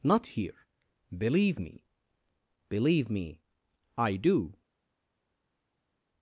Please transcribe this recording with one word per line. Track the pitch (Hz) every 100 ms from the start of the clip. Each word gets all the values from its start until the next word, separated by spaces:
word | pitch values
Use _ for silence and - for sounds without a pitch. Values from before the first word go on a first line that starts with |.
Not | 135 220 -
here. | - 90 - _ _ _ _ _ 87
Believe | 110 165 202 151
me. | 82 - _ _ _ _ _ _ _ _ _
Believe | 101 135 170 117
me. | 104 82 73 _ _ _ _ _ -
I | 117 95
do. | 143 180 80 - _ _ _ _ _ _ _ _ _ _ _ _ _ _ _ _